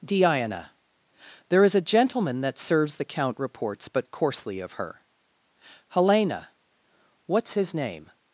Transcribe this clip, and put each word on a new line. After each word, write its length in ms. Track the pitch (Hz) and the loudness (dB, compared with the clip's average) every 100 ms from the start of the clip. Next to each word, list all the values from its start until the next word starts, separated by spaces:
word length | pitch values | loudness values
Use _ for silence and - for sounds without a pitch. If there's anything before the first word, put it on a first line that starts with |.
DIANA. 680 | 151 196 180 143 117 92 - _ _ _ _ _ - - _ | -2 2 2 2 -2 -6 -12 _ _ _ _ _ -20 -20 _
There 140 | 180 | 4
is 120 | 202 | 6
a 60 | 196 | 4
gentleman 600 | 165 220 262 254 165 127 | 2 2 4 0 -2 -2
that 160 | 135 - | -4 -6
serves 380 | - 160 151 | 0 2 2
the 100 | - | -4
count 340 | 143 - 131 120 | -8 -2 -4 -4
Reports 520 | 131 - 110 101 - | -8 -4 -6 -6 -4
but 220 | 135 - | -6 -6
coarsely 480 | - 151 - 113 95 | -4 -2 -2 -8 -8
of 140 | 90 | -10
her. 300 | - 87 - _ _ _ _ _ _ - - _ | -10 -10 -12 _ _ _ _ _ _ -20 -20 _
HELENA. 600 | 185 185 208 196 92 - _ _ _ _ _ _ _ - | 0 4 4 2 -4 -12 _ _ _ _ _ _ _ -2
What's 280 | 202 - | -2 -2
his 200 | 202 185 | -4 -4
name? 360 | 160 123 82 78 _ _ | -4 -6 -8 -18 _ _